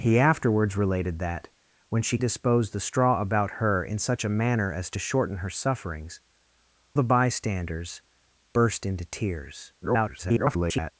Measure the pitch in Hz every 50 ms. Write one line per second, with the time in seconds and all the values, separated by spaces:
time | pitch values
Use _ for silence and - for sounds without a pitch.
0 | - 117 113 117 135 151 160 - - 120 107 107 107 104 95 101 104 95 95 92
1 | 87 92 85 82 90 85 85 78 - - _ _ _ _ _ _ _ _ 113 113
2 | 110 - - 113 123 117 - - - 123 120 120 113 104 - 101 - - - 131
3 | 127 127 127 87 104 95 110 104 101 95 - - 113 107 98 92 82 - 104 104
4 | - - 123 - - 104 104 107 113 120 123 113 101 95 73 87 90 - - 98
5 | - - - 135 113 80 98 90 90 95 - - - 135 131 - - 90 80 78
6 | 78 82 - - _ _ _ _ _ _ _ _ _ _ _ _ _ _ _ 143
7 | 131 117 123 123 127 127 - - - 113 98 92 87 82 80 82 85 - - -
8 | _ _ _ _ _ _ _ _ _ _ _ 120 117 113 - - - 98 95 87
9 | 85 - - - 117 101 87 78 69 69 - - - - _ _ - - 123 113
10 | 110 104 - - - 92 - - - 151 - 87 87 85 - 85 80 76 _